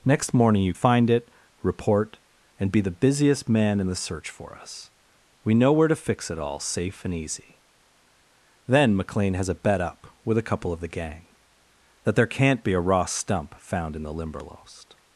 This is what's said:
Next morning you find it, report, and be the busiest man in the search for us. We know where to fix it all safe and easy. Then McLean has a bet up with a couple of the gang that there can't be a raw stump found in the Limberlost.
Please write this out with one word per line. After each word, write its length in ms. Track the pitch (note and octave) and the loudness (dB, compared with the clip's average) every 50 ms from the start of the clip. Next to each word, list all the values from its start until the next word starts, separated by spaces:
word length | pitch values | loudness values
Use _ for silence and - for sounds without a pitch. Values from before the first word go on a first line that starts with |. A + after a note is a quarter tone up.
| - | 4
Next 300 | C3 C#3 D3+ - - - | 2 2 2 0 0 2
morning 300 | B2 A#2 A2 G#2+ G2 F#2+ | 4 4 6 4 4 2
you 100 | F#2+ | 0
find 380 | - - - B2 A#2+ A#2+ A#2+ A2+ | 0 2 2 4 4 4 4 4
it, 180 | A#2 A#2+ - _ _ _ _ _ _ _ - | 2 0 0 _ _ _ _ _ _ _ -4
report, 560 | F#2 - - - G#2+ G#2 G2+ G#2+ G#2+ - _ _ _ _ _ _ _ _ _ | -4 -4 -2 0 0 2 2 0 -4 -10 _ _ _ _ _ _ _ _ _
and 100 | G2 F#2+ | -4 0
be 120 | F#2+ A2 | 0 0
the 160 | G2+ G2 F2 | 0 0 -2
busiest 520 | _ - C3 C#3 C#3+ D3 C#3+ C#3+ - - - | _ 0 2 2 4 2 2 2 0 0 0
man 300 | A2+ A2 G#2+ G#2 G2+ G2+ | 2 2 2 2 2 0
in 80 | F#2+ | -2
the 80 | F#2 F#2 | -2 -4
search 340 | - - - F2 D2+ - - | -6 -8 -10 -10 -12 -12 -16
for 260 | - - - - - | -16 -16 -18 -18 -18
us. 360 | - - - - - - - _ _ _ _ _ _ _ _ _ _ _ | -20 -20 -20 -20 -20 -20 -20 _ _ _ _ _ _ _ _ _ _ _
We 120 | G#2+ A2+ | 2 4
know 160 | A#2 B2 C3+ | 4 6 4
where 160 | D3+ D#3 D#3+ | 6 4 4
to 80 | D#3 D#3+ | 4 2
fix 340 | - - - G#2+ - - - | -2 -2 -4 -4 -4 -6 -10
it 80 | E2+ | -8
all 220 | D#2+ D2+ C#2+ D2 C#2+ | -6 -6 -8 -8 -8
safe 440 | - - - - F2 F#2 - - - | -8 -8 -6 -4 -6 -6 -8 -8 -8
and 80 | F#2+ | -6
easy. 500 | F2 E2 D#2 D2+ - - _ _ _ _ _ _ _ _ _ _ _ _ _ _ _ _ _ _ _ _ _ _ _ _ _ | -6 -6 -8 -10 -12 -14 _ _ _ _ _ _ _ _ _ _ _ _ _ _ _ _ _ _ _ _ _ _ _ _ _
Then 280 | - A#2+ C#3+ D3 A#2 G2+ | 2 4 4 4 4 2
McLean 380 | F#2+ F#2 - - A2 G2+ G2 F#2 | 0 -2 -4 -4 -2 -2 0 -2
has 160 | F2+ F#2+ F#2 | -2 -2 -4
a 60 | F2 | -4
bet 260 | - - A2 G2+ F#2 | -2 0 0 0 0
up 240 | F2 E2 - _ - - _ _ _ | -2 -6 -8 _ -20 -20 _ _ _
with 140 | A2+ A2 | -2 -2
a 100 | A2+ A2+ | -2 0
couple 240 | - G#2 - - F#2 | -2 -6 -4 -4 -8
of 100 | E2+ E2 | -6 -6
the 60 | E2+ | -8
gang 480 | E2 - F2+ E2 D#2 D2+ E2 F2 _ _ _ _ _ _ _ _ _ _ _ _ _ _ _ _ | -10 -8 -10 -10 -10 -12 -16 -20 _ _ _ _ _ _ _ _ _ _ _ _ _ _ _ _
that 100 | - - | 0 2
there 140 | B2 A#2 | 2 2
can't 360 | G#2+ - - C#3 C3+ C3+ A2+ _ | 2 2 0 2 2 2 0 _
be 100 | G#2+ F#2 | 0 0
a 60 | F2+ | 0
raw 260 | E2+ F#2 F#2+ F#2 F2 | 2 2 2 2 0
stump 540 | - - - - - G#2 E2+ D2+ - - - | -2 -6 -8 -4 -4 -4 -4 -4 -8 -16 -20
found 360 | - - G2+ F2+ E2 D#2+ D2+ | -10 -8 -6 -6 -6 -6 -8
in 80 | D#2 D2+ | -10 -10
the 100 | D2+ D#2 | -8 -8
Limberlost. 840 | D#2+ E2 D#2 D2+ D#2 - - - - - - - - - _ - _ _ _ _ | -8 -8 -8 -10 -12 -14 -16 -20 -20 -20 -20 -20 -20 -20 _ -20 _ _ _ _